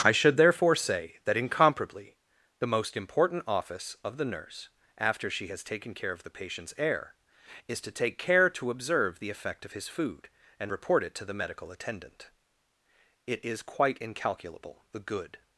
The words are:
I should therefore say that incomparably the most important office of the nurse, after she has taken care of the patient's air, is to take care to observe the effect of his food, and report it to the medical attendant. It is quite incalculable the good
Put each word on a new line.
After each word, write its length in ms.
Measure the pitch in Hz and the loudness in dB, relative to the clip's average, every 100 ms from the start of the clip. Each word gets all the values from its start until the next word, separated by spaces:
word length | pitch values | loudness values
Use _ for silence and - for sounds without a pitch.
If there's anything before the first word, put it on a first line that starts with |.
I 80 | 107 | 6
should 240 | 113 151 | 6 6
therefore 400 | 139 165 170 175 | 8 6 8 4
say 420 | 156 - 92 82 - | 4 2 -2 -4 -6
that 120 | - 107 | 0 0
incomparably 800 | 123 - 156 143 107 98 101 _ _ _ _ _ | 0 6 6 6 -6 -8 -18 _ _ _ _ _
the 80 | |
most 320 | 123 110 107 113 | 0 0 0 -6
important 460 | 98 - 175 170 | -2 2 2 2
office 500 | 135 98 - 90 - - | 0 0 0 -10 -10 -8
of 140 | 104 127 | -10 -4
the 80 | |
nurse, 440 | 135 85 - - - _ _ - | -4 -4 -10 -16 -18 _ _ 0
after 320 | 110 113 104 | 0 0 -4
she 180 | - 92 | -6 -8
has 160 | 95 | -10
taken 300 | - 110 117 | -8 -8 -8
care 180 | 95 98 | -6 -4
of 120 | 90 | -4
the 80 | 82 | -10
patient's 420 | - 92 - 85 | -12 -10 -10 -12
air, 380 | - 151 98 - _ _ _ - - - | -2 0 0 -6 _ _ _ -20 -18 -8
is 120 | 113 | -8
to 100 | - | -8
take 260 | - 120 - | -2 -2 -2
care 320 | - 180 180 | 4 6 6
to 220 | - 123 | 2 -4
observe 480 | 123 127 165 98 85 | -4 0 2 2 -2
the 100 | 104 | -8
effect 340 | 101 98 - | -6 -8 -8
of 100 | - | -10
his 140 | 104 - | -10 -8
food, 420 | - 143 76 - _ - _ | -2 -2 -4 -16 _ -20 _
and 120 | 101 | -6
report 340 | 98 - 160 | -4 2 2
it 120 | 87 | 2
to 100 | - | -8
the 80 | 98 | -8
medical 400 | 101 85 85 80 | -6 -6 -6 -12
attendant. 580 | 90 - 104 - - - _ _ _ _ _ _ _ _ _ - | -10 -8 -8 -12 -20 -20 _ _ _ _ _ _ _ _ _ -6
It 180 | 117 | -6
is 160 | 117 113 | -4 -6
quite 380 | - - 139 127 | -8 0 0 0
incalculable 840 | 113 107 110 95 87 80 - - _ | -10 -4 -4 -4 -10 -14 -16 -18 _
the 80 | 110 | -14
good 380 | 98 104 80 - _ | -6 -6 -6 -16 _